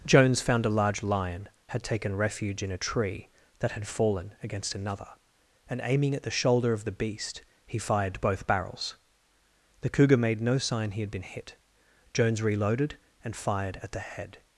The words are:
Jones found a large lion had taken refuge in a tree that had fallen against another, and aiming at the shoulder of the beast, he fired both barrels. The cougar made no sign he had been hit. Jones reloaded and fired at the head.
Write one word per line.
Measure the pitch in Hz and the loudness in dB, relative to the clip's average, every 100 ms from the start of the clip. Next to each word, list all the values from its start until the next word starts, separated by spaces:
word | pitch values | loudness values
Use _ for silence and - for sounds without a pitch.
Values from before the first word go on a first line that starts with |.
Jones | - 147 131 123 | 8 8 8 4
found | - 117 | 2 2
a | 113 | 2
large | 107 104 101 | 2 2 2
lion | 101 101 90 90 104 _ - | 0 0 0 -6 -12 _ -8
had | 123 | -8
taken | - 113 107 | -4 -2 -2
refuge | 98 104 - 104 98 | 0 0 0 -4 -4
in | 98 | -6
a | |
tree | 90 - 127 101 98 - _ _ _ | -4 -2 -2 -2 -4 -14 _ _ _
that | 117 | -4
had | - 101 | -4 -8
fallen | - 110 95 98 - | 0 2 2 -4 -12
against | 110 104 - | -8 -6 -6
another, | 101 101 98 - - _ _ _ _ - | -6 -6 -8 -12 -20 _ _ _ _ -10
and | 127 | -6
aiming | 117 139 143 | 0 2 2
at | 139 | -2
the | 131 | -4
shoulder | - 131 123 120 | 0 4 4 4
of | 110 | 0
the | 107 | -4
beast, | 95 110 104 - - _ _ _ | -4 -6 -4 -10 -12 _ _ _
he | 113 | -6
fired | - 104 98 95 | 0 0 0 0
both | 110 95 - | -2 0 0
barrels. | 98 101 - - - _ _ _ _ _ _ _ _ | 0 -2 -8 -10 -10 _ _ _ _ _ _ _ _
The | 127 | -2
cougar | - 139 131 | 4 6 6
made | 113 113 | 4 0
no | 117 135 | 0 0
sign | - 117 107 | 0 -2 -4
he | 101 | -4
had | 104 | -6
been | 101 | -8
hit. | - - - - _ _ _ _ _ | -10 -14 -16 -20 _ _ _ _ _
Jones | - 113 110 | 2 2 4
reloaded | 110 104 104 117 151 - _ _ | 0 2 2 2 -2 -4 _ _
and | 117 | -12
fired | 104 - 98 98 92 | -4 -2 -2 -2 -8
at | - | -10
the | 101 | -10
head. | - - 98 - _ | -10 -12 -12 -14 _